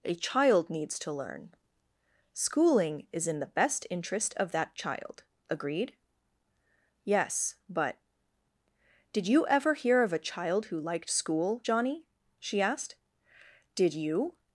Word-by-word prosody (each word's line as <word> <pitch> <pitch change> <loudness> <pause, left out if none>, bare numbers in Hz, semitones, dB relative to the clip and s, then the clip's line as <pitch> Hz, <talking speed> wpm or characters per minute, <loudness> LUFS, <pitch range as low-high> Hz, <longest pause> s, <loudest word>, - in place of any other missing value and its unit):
"A 175 - -2
child 175 - +4
needs 155 -2 -4
to 155 - -6
learn. 140 -3 -9 0.8
Schooling 245 - +3
is 165 0 -2
in 160 -2 -2
the 140 - -7
best 270 0 +2
interest 190 +4 -2
of 195 -3 -2
that 160 -1 -2
child. - - -8 0.2
Agreed?" 155 - -4 1.1
"Yes, - - +1
but" - - -2 1.1
"Did 210 -3 -1
you 290 +9 +6
ever 280 +3 +4
hear 250 -4 +4
of 230 -5 +2
a 160 -1 -3
child 175 +7 -2
who 170 -6 -5
liked 165 +1 -5
school, 180 +9 +1
Johnny?" 250 +8 0 0.3
she 205 -3 -2
asked. 200 +9 -1 0.8
"Did 180 -5 +3
you 160 - -2
190 Hz, 130 wpm, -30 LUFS, 160-250 Hz, 1.1 s, you